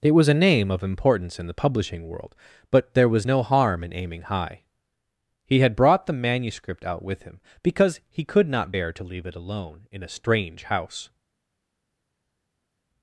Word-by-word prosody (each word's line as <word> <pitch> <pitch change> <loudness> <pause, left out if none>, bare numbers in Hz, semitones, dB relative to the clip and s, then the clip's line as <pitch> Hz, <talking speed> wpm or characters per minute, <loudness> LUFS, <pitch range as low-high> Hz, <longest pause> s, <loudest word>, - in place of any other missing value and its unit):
It 150 - +4
was 160 -1 +7
a 150 - +7
name 150 - +4
of 95 0 -3
importance 95 -1 0
in 90 - -9
the 85 - -10
publishing 100 - -3
world, 85 - -14 0.4
but 130 -1 +3
there 125 -2 +6
was 115 0 0
no 130 0 +2
harm 115 -8 +2
in 85 0 -11
aiming 85 -1 -10
high. - - -6 0.8
He 135 -1 +3
had 130 -4 +4
brought 140 - +5
the 175 - -2
manuscript 120 -4 -4
out - - -7
with 95 0 -8
him, 85 +2 -21 0.2
because 180 -1 +2
he 165 - -7
could 205 +5 +3
not 120 -8 -3
bear 90 -4 -4
to - - -14
leave 90 0 -12
it 90 - -12
alone 90 0 -11
in 100 -2 -15
a 90 - -13
strange 100 -5 -2
house. - - -6
105 Hz, 180 wpm, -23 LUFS, 90-135 Hz, 0.8 s, was